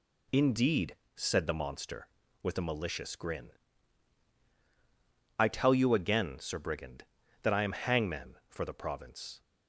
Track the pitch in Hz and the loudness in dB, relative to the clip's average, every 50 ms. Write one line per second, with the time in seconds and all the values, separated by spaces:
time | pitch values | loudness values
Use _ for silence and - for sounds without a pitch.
0 | _ _ _ _ _ _ - 135 147 139 113 113 120 156 165 123 85 76 - _ | _ _ _ _ _ _ 4 4 4 4 4 4 4 4 4 2 0 -2 -6 _
1 | _ _ _ - - - - 98 82 76 80 78 73 71 67 - - - - 57 | _ _ _ -8 -4 2 2 2 2 2 -2 -2 -2 -4 -4 -8 -8 -10 -10 -10
2 | - _ _ _ _ _ _ _ - 90 - - 87 82 78 76 85 82 - - | -10 _ _ _ _ _ _ _ -4 -2 0 0 -2 -2 -2 -2 -4 -4 -4 -6
3 | 69 - - _ - 85 80 71 64 - _ _ _ _ _ _ _ _ _ _ | -8 -10 -10 _ -4 -4 -4 -6 -8 -16 _ _ _ _ _ _ _ _ _ _
4 | _ _ _ _ _ _ _ _ _ _ _ _ _ _ _ _ _ _ _ _ | _ _ _ _ _ _ _ _ _ _ _ _ _ _ _ _ _ _ _ _
5 | _ _ _ _ _ _ _ - 113 110 - - - 131 135 131 131 127 117 104 | _ _ _ _ _ _ _ 2 2 2 2 2 4 4 6 6 6 4 4 2
6 | 85 98 104 113 98 76 65 69 - - - 82 73 82 78 71 69 64 64 - | 4 2 2 2 0 -2 -6 -10 -8 -8 -8 -6 -4 -6 -6 -6 -8 -14 -16 -18
7 | - _ _ _ _ _ _ _ - 110 104 101 104 98 92 - - 123 123 123 | -20 _ _ _ _ _ _ _ 0 0 2 2 0 0 -2 -4 -2 0 2 2
8 | 110 90 80 69 65 - - - _ _ - - 87 87 - - - 80 71 69 | 2 0 -4 -6 -10 -14 -20 -20 _ _ -8 -6 -6 -6 -6 -6 -6 -6 -6 -6
9 | 65 62 - - - - - - _ _ _ _ _ | -10 -16 -14 -14 -14 -14 -14 -18 _ _ _ _ _